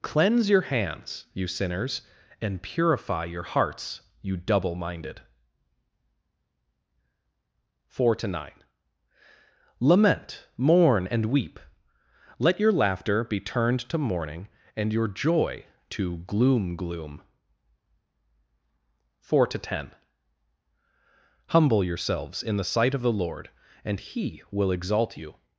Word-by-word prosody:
Cleanse 205 +8 +3
your 195 -2 +7
hands, 115 - -4
you 95 - -3
sinners; 95 +7 -3 0.4
and 95 -4 -4
purify 130 - 0
your 85 0 -7
hearts, 85 - -2 0.2
you 95 -1 -4
double 95 -1 0
minded. 85 -1 -8 2.7
Four 120 -3 +2
to 115 - -5
nine 95 - -8 1.2
Lament, 180 - +4
mourn, 135 - +5
and 110 +1 0
weep. 135 +1 -1 0.8
Let 175 +4 +3
your 215 +1 +5
laughter 100 - +1
be 110 -4 -3
turned 120 +3 0
to 125 +7 -4
mourning, 90 - -4 0.3
and 110 0 -1
your 115 +1 +1
joy 155 - 0 0.3
to 90 -3 -3
gloom 105 +1 +1
gloom. 85 -5 -8 2.0
Four - - +3
to - - -5
ten - - -6 1.6
Humble 145 -11 +5
yourselves 85 -2 -3
in 105 -2 -2
the 100 - -1
sight 115 +9 +2
of 130 - -4
the 120 -1 +3
Lord, 90 -6 -4 0.3
and 100 -2 -3
he - - -6
will 100 -1 0
exalt 105 +5 -1
you. 80 -1 -12
105 Hz, 115 wpm, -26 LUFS, 90-130 Hz, 2.7 s, your